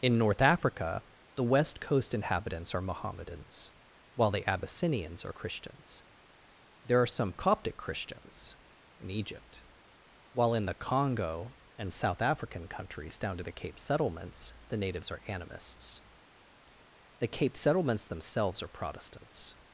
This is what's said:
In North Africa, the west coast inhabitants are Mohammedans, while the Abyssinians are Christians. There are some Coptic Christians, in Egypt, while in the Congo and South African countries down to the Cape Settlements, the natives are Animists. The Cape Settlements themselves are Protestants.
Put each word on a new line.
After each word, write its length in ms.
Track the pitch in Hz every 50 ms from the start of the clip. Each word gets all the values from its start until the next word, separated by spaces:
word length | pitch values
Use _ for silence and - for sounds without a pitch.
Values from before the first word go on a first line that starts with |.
In 160 | - 127 120
North 240 | 113 113 107 101 -
Africa, 640 | 131 139 139 - - 127 - - 85 80 98 - - - - - - - -
the 80 | - 127
west 360 | 117 131 139 160 - - -
coast 360 | - - 151 135 - - -
inhabitants 580 | 85 - - 92 87 - - - 82 82 - -
are 80 | 90
Mohammedans, 880 | 92 92 90 - - 101 92 87 87 85 85 78 - - - - - - - - - - - - - - -
while 160 | - 117 104
the 160 | 95 98 - -
Abyssinians 760 | 92 92 - - - - 175 170 147 107 80 80 85 - -
are 100 | 98
Christians. 720 | - - - - - - - - - - - - - - - - - - - - - - - - - - - - - - -
There 160 | - 123 123
are 60 | 123
some 260 | - - - 117 95 87
Coptic 420 | - - - 104 - - - -
Christians, 800 | - - - 80 - - - - - - - - - - - - - - - - - - - -
in 120 | - 107 95
Egypt, 540 | 95 107 104 - - - - - - - - - - - - - - - - - - - - -
while 220 | - 123 120 117 117
in 140 | 113 104
the 60 | 92 90
Congo 800 | - - - 131 135 139 139 127 110 95 80 80 82 90 123 - - - - -
and 140 | - 107 92
South 300 | - - - 104 87 -
African 480 | 113 127 151 - - - - 90 82 -
countries 480 | - - - - - - 76 78 -
down 180 | - - 101 95
to 80 | 87 87
the 80 | 87
Cape 260 | - - - 82 -
Settlements, 760 | - - - 139 156 156 110 80 85 90 85 - - - - - - - -
the 80 | 117
natives 340 | 107 98 95 87 85 - -
are 80 | 85 - -
Animists. 720 | - 101 90 82 - - - - - - - - - - - - - - - - - - - - - - - - - - - - - - - - - - -
The 80 | 123
Cape 300 | 110 - - 156 123 -
Settlements 480 | - - 147 156 185 170 131 113 101 -
themselves 580 | - - 82 - - - 117 107 95 90 - -
are 60 | -
Protestants. 840 | - - - 76 - - - - - - - - - - - - - - - -